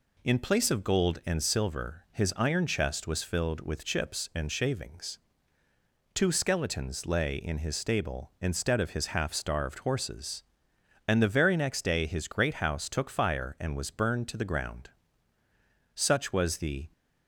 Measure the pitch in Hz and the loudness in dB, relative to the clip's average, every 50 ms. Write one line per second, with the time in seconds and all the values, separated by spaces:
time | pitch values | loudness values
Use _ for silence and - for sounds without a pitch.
0 | _ _ _ _ _ 123 123 123 - - 202 233 233 - 151 104 92 - 95 95 | _ _ _ _ _ 2 2 2 4 2 2 2 4 2 0 0 2 4 4 6
1 | 87 87 85 - _ 85 85 78 - - - 113 107 95 78 67 60 58 - - | 6 4 2 0 _ 0 0 0 0 2 2 2 0 0 -2 -4 -6 -6 -10 -14
2 | _ _ _ - 107 92 - - 113 139 160 180 175 147 - - 76 69 71 - | _ _ _ 0 0 2 2 2 0 2 2 2 0 0 2 2 2 0 0 -4
3 | - - 78 - - - - 85 82 80 80 - - - 78 - - - - 58 | -4 -4 -4 -4 -2 -2 0 0 0 0 -2 -4 -4 -4 -6 -4 -4 -4 -2 -2
4 | - - - - - - _ 82 78 76 - - 120 139 135 90 62 60 76 87 | -2 -2 -6 -8 -8 -4 _ -4 -2 -2 -2 -2 -2 -2 -2 -4 -8 -12 -14 -12
5 | - - - _ _ _ _ _ _ _ _ _ _ _ _ _ _ _ _ _ | -10 -10 -12 _ _ _ _ _ _ _ _ _ _ _ _ _ _ _ _ _
6 | _ _ _ - 196 185 165 - - - 185 180 147 - - - 67 65 65 - | _ _ _ 2 2 2 2 2 2 2 2 2 0 -2 -2 -4 -4 -4 -6 -6
7 | - - 85 85 80 71 69 71 - - 80 76 78 80 73 - - - 113 107 | -2 0 2 2 2 0 -2 -4 -4 -4 -4 -2 -2 -4 -4 -4 -2 0 0 0
8 | 85 - 64 64 - - _ _ 90 92 87 - - - 123 113 90 - - 78 | -2 -4 -8 -10 -10 -12 _ _ -2 -2 0 0 0 2 2 2 0 -2 -2 -4
9 | - - - 85 78 76 - - - - 76 73 69 67 - - - 131 135 127 | -4 -2 0 -2 -2 0 -4 -4 -2 -2 -2 -2 -2 -4 -8 -4 -2 -2 -2 -2
10 | - - 57 57 - - - - _ _ _ _ _ _ _ _ _ _ _ _ | -4 -8 -8 -10 -10 -10 -10 -10 _ _ _ _ _ _ _ _ _ _ _ _
11 | _ - 110 113 113 104 98 135 156 190 185 165 147 131 - - - 95 82 82 | _ 4 6 6 6 6 6 6 6 6 4 4 0 0 -2 -2 0 2 2 2
12 | 80 78 - 82 - - - - 117 151 151 - - 78 73 78 - - - - | 2 0 -2 -4 -4 -2 0 0 0 0 0 0 0 0 0 -2 -6 -4 -2 -2
13 | 135 - - - 123 92 76 65 64 65 - _ - 82 71 69 67 - - - | -2 -2 0 0 2 2 2 0 -2 -6 -8 _ -4 -2 -2 -2 -4 -6 -2 0
14 | 110 113 120 120 117 - - 110 107 90 85 69 62 60 57 58 64 - _ _ | 0 0 2 0 -4 -6 -6 -6 -4 -2 -2 -2 -2 -4 -8 -12 -16 -18 _ _
15 | _ _ _ _ _ _ _ _ _ _ _ _ _ _ _ _ _ _ _ - | _ _ _ _ _ _ _ _ _ _ _ _ _ _ _ _ _ _ _ -2
16 | - - 147 139 - - - 95 87 85 80 - 87 76 71 67 73 - _ _ | 2 2 2 2 2 0 2 2 2 2 0 -2 -4 -4 -4 -4 -8 -10 _ _
17 | _ _ _ _ _ | _ _ _ _ _